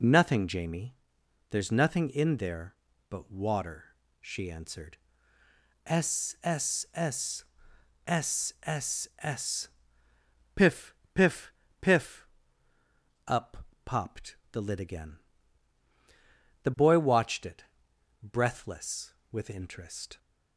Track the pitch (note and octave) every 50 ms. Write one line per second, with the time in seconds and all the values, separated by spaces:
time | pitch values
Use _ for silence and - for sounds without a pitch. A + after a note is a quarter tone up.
0 | G#2 A#2+ C#3 E3+ E3+ - C#3+ G#2+ F#2+ F2 - F2+ E2+ E2 E2 F2 G#2 B2+ - _
1 | _ _ _ _ _ _ _ _ _ _ - G#2 F#2+ - A2+ A#2 D3 E3 - F3
2 | E3 C#3 B2+ C#3+ D3+ E3 D3+ A2+ G2+ F2+ E2+ E2 E2 F2 _ _ _ _ _ _
3 | _ _ G#2 F2+ - _ G2+ F#2+ G2 G#2+ G#2+ G2+ F2+ E2+ D#2 - - - _ _
4 | _ _ _ _ - - - - G2 F2 E2 D#2+ D#2+ - - - D#2 D#2 - _
5 | _ _ _ _ _ _ _ _ _ _ _ _ _ _ _ _ _ - E3 E3
6 | D#3 - - - - - - _ - F3 E3 D3 - - - - - _ - E3
7 | E3+ D3+ B2+ - - - - - - _ _ - - - - - _ _ _ _
8 | _ - E3+ E3 C3+ - - - - - - _ - - D#3 D3 B2+ - - -
9 | - - _ - - D3+ C3+ - - - - - - - _ _ _ _ _ _
10 | _ _ _ _ _ _ _ _ _ _ _ - G3+ E3 - - - - _ _
11 | _ _ _ - F#3+ E3 - - - - _ _ _ _ _ _ - F#3+ F#3 D3
12 | - - - - - _ _ _ _ _ _ _ _ _ _ _ _ _ _ _
13 | _ _ _ _ _ - B2+ A#2 - _ - - - - _ _ _ - C3 A#2
14 | F#2 - _ - - - - _ _ _ - A#2 G2+ G2+ G2+ F#2 F#2+ E2+ F#2 E2
15 | D#2 D#2 D2+ - _ _ _ _ _ _ _ _ _ _ _ _ _ _ _ _
16 | _ - - _ _ _ _ _ _ _ _ _ _ C3+ B2+ C3+ C#3+ D#3+ E3+ E3+
17 | D#3 C3+ B2 A2+ A2 - - - - F2 - - - _ _ _ _ _ _ _
18 | _ _ _ _ - G2+ - A#2+ A#2+ A#2+ - - - A2 F2 D2+ - - - -
19 | - - _ _ _ _ - A2 G#2 - G2+ F#2 F#2 F2 - - F2 F2 - -
20 | - - - _ _ _ _ _ _ _ _